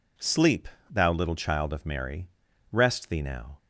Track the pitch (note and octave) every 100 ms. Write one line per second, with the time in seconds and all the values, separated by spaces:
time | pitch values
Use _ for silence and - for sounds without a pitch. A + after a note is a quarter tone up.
0 | _ _ - - D#3+ G2 - - _ G2+
1 | F2 E2+ E2 D#2+ - D2+ D2+ D2+ D#2 C#2
2 | C2 D2 F2+ _ _ _ _ G#2+ B2 -
3 | - E2 C#2 B1+ A1+ C#2